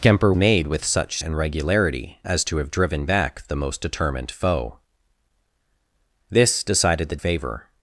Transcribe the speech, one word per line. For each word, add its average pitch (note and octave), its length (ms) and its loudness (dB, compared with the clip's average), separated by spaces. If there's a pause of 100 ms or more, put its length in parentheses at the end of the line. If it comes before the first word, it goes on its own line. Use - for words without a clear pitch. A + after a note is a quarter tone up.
Kemper G#2 320 6
made F#2 340 4
with D2+ 160 -2
such - 380 -4
and D#2+ 160 -6
regularity D#2 880 -2
as F2+ 220 -2
to D#2+ 120 -2
have C#2 120 -4
driven D#2+ 340 -2
back F2 440 -2
the D2+ 80 -4
most C#2+ 260 -4
determined C#2 480 -4
foe. D2 480 -4 (1500)
This A#2 320 4
decided E2 460 2
the D#2 80 -6
favor." C#2+ 540 -4 (140)